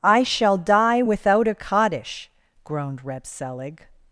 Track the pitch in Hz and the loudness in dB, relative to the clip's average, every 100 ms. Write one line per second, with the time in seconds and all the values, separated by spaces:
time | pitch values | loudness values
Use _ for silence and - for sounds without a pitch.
0 | 196 226 254 - 214 196 170 208 226 240 | 4 4 2 0 2 2 2 4 4 2
1 | 240 208 202 208 226 208 - 196 220 143 | 0 0 2 2 2 -4 -2 0 0 -2
2 | 101 - - _ _ _ - 151 143 131 | -10 -16 -18 _ _ _ -10 -8 -6 -10
3 | 131 131 - - 131 127 139 160 - - | -10 -12 -12 -12 -10 -10 -12 -16 -20 -20
4 | _ | _